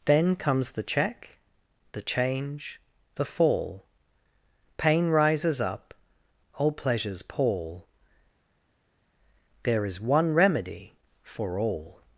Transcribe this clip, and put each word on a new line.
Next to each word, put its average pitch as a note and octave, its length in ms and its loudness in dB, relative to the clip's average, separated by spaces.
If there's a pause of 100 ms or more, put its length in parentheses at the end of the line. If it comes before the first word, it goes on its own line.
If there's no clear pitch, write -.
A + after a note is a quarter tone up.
"Then E3 300 4
comes C3 360 0
the - 100 -6
check, - 560 -4 (540)
the - 100 -8
change, C3+ 800 -4 (360)
the C#3 80 -2
fall. F#2+ 640 0 (880)
Pain D#3+ 340 2
rises D#3 500 2
up, F#2+ 340 -4 (640)
old D3 180 2
pleasures A2 460 -2
pall. F2+ 640 -2 (1800)
There A2+ 200 0
is F#2 160 -6
one D3+ 340 2
remedy G2+ 640 0 (280)
for F#2+ 340 -6
all. F2+ 420 -4 (160)